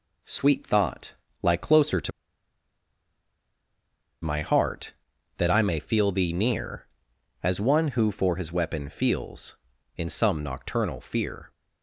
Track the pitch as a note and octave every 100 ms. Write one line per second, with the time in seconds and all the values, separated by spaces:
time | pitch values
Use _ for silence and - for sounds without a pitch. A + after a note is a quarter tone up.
0 | _ _ - - C#3 C#3+ - G#2 E2 -
1 | - - _ _ F#2 F2 - D#3 C#3+ F2
2 | - - _ _ _ _ _ _ _ _
3 | _ _ _ _ _ _ _ _ _ _
4 | _ _ D#2+ D2+ D#2 C#3+ D#2+ - - _
5 | _ _ _ - F2 G#2 G2+ D#2+ - A2
6 | G2+ F#2+ F2 E2+ A#2 G#2 - - _ _
7 | _ _ _ _ F2+ F#2 A2 D3+ D#3+ B2
8 | A2 - F#2+ E2+ D#2+ E2 E2 D#2 C#2 -
9 | B2+ D2+ A1+ E2 - - _ _ _ -
10 | E2+ - A2 D#2 D2 C2 - A#2 G2 C#2+
11 | - A#2 D#2+ - - _ _ _